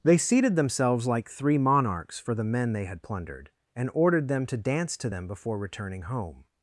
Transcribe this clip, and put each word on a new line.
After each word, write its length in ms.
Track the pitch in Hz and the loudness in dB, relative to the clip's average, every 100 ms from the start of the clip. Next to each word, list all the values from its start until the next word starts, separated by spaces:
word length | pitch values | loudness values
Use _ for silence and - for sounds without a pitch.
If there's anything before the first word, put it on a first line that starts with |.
They 140 | 151 170 | 6 4
seated 380 | - 247 254 | 6 4 4
themselves 520 | 170 139 - 127 123 123 | 2 0 2 2 2 0
like 220 | 117 - | -2 -4
three 280 | - 139 147 | -4 2 4
monarchs 600 | 131 139 123 87 - - | 4 4 2 -2 -6 -10
for 140 | - | -6
the 100 | 113 | -2
men 300 | 107 120 123 | -2 0 0
they 120 | 107 | -2
had 180 | 95 87 | -4 -10
plundered, 480 | - 101 78 67 69 _ _ | -8 -8 -8 -12 -18 _ _
and 140 | 117 127 | -6 -4
ordered 340 | 156 175 170 135 | 2 4 2 0
them 180 | 135 131 | -2 -2
to 100 | 120 | -4
dance 400 | 117 147 170 - | -2 -2 -4 -6
to 120 | 120 | -6
them 200 | 95 90 | -6 -8
before 320 | 101 117 107 | -8 -6 -6
returning 440 | 101 - 101 92 | -6 -8 -8 -8
home. 420 | 85 127 87 67 _ _ | -8 -8 -8 -12 _ _